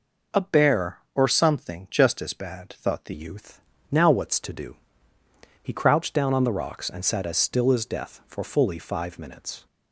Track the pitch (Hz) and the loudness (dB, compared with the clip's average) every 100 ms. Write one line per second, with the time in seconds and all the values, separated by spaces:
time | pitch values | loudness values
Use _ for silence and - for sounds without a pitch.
0 | _ _ _ 202 185 147 147 110 87 - | _ _ _ -2 2 4 4 4 -2 -8
1 | _ - 135 - 165 147 - 85 95 - | _ 0 2 4 2 2 -6 -12 -4 2
2 | 131 - 80 - 92 90 92 - - 80 | 2 2 -10 -8 -10 -12 -16 -6 -4 -4
3 | - 78 78 98 - - _ _ _ 147 | -8 -10 -10 -12 -16 -20 _ _ _ 2
4 | 170 110 82 - - - 64 - _ _ | 4 4 0 -6 -6 -10 -12 -14 _ _
5 | _ _ _ _ - _ - - 131 151 | _ _ _ _ -20 _ -10 2 4 4
6 | - 151 139 131 123 95 71 - - 90 | 2 -2 0 2 2 0 -6 -8 -10 -6
7 | 95 101 90 85 - 123 123 123 - 80 | -4 -4 -4 -4 -2 0 2 2 0 -6
8 | - - _ - 95 151 113 85 - 90 | -8 -16 _ -10 -4 0 0 -2 -6 -4
9 | 85 80 73 - - - _ _ _ | -4 -8 -14 -12 -14 -16 _ _ _